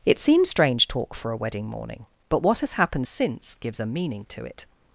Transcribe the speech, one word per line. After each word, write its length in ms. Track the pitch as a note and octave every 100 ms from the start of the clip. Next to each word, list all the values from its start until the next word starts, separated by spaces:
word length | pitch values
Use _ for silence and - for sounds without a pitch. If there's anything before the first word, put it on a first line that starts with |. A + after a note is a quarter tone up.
It 140 | - -
seems 300 | - E4 F4+
strange 400 | - D3 A#2+ -
talk 280 | C3 -
for 160 | - A2+
a 60 | A2+
wedding 300 | A2 G#2 A2
morning, 400 | A2 A2+ A2 A2 _ _
but 140 | D#3
what 180 | F3 A#3
has 140 | D4
happened 340 | - F3 D3 B2
since 500 | - E3 - - -
gives 200 | A#2+ G#2+
a 60 | A2
meaning 400 | C#3+ F3 G#2 G#2
to 140 | -
it." 220 | - - - _ _